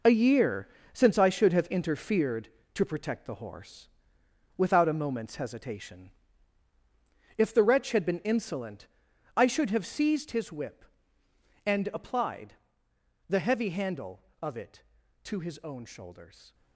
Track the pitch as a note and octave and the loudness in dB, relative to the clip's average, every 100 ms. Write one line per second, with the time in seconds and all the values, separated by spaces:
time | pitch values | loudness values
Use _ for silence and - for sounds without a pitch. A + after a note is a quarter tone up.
0 | A#3 A3+ A#3+ C#4 D#3+ G2 G2 _ - - | 6 6 4 4 2 -2 -10 _ -20 4
1 | B3 F3+ F#3+ - G3+ F3 E3+ F3+ F3 D3 | 4 6 4 6 4 4 0 -4 -2 -6
2 | - G#3 C#3 A2+ - _ _ - - D3+ | 0 0 0 -4 -8 _ _ -2 -2 -2
3 | - - - G#2 G#2+ E2 - - - _ | -6 -8 -10 -12 -12 -14 -18 -20 -20 _
4 | _ _ _ _ _ - F#3 F3+ E3+ D#3 | _ _ _ _ _ -4 4 4 4 0
5 | D3 B2 A2+ - B2+ A#2 C3 G#2 - F#2 | -2 -4 -8 -8 -8 -8 -10 -10 -12 -18
6 | F#2+ _ _ _ _ _ _ _ _ _ | -20 _ _ _ _ _ _ _ _ _
7 | _ _ _ - A3 A#3+ G#3 C4 - A3 | _ _ _ -2 2 4 4 4 2 0
8 | F3 E3+ G#3 A#3 - C#3+ A2+ G#2 - _ | 0 -4 -2 -2 -2 -8 -8 -12 -20 _
9 | _ _ _ - B3+ - B3+ G#3+ F3 - | _ _ _ 2 2 2 0 -2 -4 -2
10 | D4+ D4+ - A#3 G3+ D3+ B2+ _ _ _ | 0 0 -2 -6 -6 -8 -10 _ _ _
11 | _ _ _ _ _ _ - G3+ G3 G#3+ | _ _ _ _ _ _ -2 -2 -2 -6
12 | - B3 F#3 F#2+ G#2 _ _ _ _ _ | -6 -4 -4 -6 -16 _ _ _ _ _
13 | _ _ - F#3 D#3+ A#3+ A3 E3+ F#3+ D3+ | _ _ -4 -2 0 -2 -2 -4 -4 -6
14 | G2 F#2 _ _ D3+ A#2 F#2+ - _ _ | -10 -14 _ _ -10 -8 -14 -20 _ _
15 | _ _ - G3+ E3 D#3 D#3+ C3 A2+ - | _ _ -8 -6 -6 -10 -12 -12 -14 -16
16 | F2+ F2 F2 - - _ _ | -16 -16 -20 -20 -20 _ _